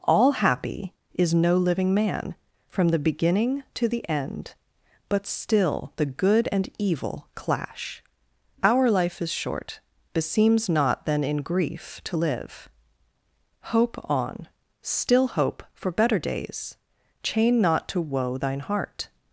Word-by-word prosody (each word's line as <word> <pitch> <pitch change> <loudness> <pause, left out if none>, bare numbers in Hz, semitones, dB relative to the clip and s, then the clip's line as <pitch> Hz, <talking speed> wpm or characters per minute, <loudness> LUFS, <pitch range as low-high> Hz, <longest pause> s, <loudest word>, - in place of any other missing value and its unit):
All 255 +6 +6
happy 185 - 0 0.2
is 175 -2 +2
no 170 +1 +4
living 185 +1 +2
man 210 +2 0 0.3
From 180 -3 +2
the 165 - +3
beginning 175 - +1
to 235 - +1
the 235 +1 -4
end, 145 -4 -4 0.5
but 200 0 0
still 200 -8 0
The 155 - +2
good 200 - +3
and 195 -1 0
evil 190 -8 -2
clash. - - -4 0.6
Our 245 +5 +6
life 180 -5 +1
is 165 -1 -2
short; - - -5 0.3
Beseems 215 +8 +3
not 150 -7 +2
then 150 -1 +1
in 150 +2 -1
grief 165 0 -3
to 175 - -3
live. 160 -6 -3 0.9
Hope 235 +1 +1
on, - - -2 0.4
Still 255 +1 +3
hope - - -1
for 185 - -3
better 220 +7 +3
days: - - -5 0.5
chain 230 +1 +3
not 165 -5 +2
to 180 - -1
woe 130 -5 -2
Thine 135 +1 -2
heart. 205 +7 -4
180 Hz, 135 wpm, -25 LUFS, 160-220 Hz, 0.9 s, All